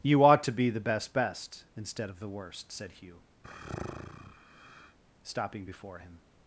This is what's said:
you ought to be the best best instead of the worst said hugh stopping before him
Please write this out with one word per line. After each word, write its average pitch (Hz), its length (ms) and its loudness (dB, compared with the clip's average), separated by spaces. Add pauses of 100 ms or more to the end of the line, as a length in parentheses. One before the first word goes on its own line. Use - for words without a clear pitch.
you 143 200 8
ought 147 200 10
to - 80 0
be 120 200 2
the 110 80 -4
best 110 340 -2
best - 520 -4 (120)
instead 107 320 -8
of 92 100 -16
the 104 100 -10
worst 98 420 -12
said 101 220 -14
hugh 90 280 -20 (2000)
stopping 104 440 -6
before 92 340 -14
him 85 220 -20 (260)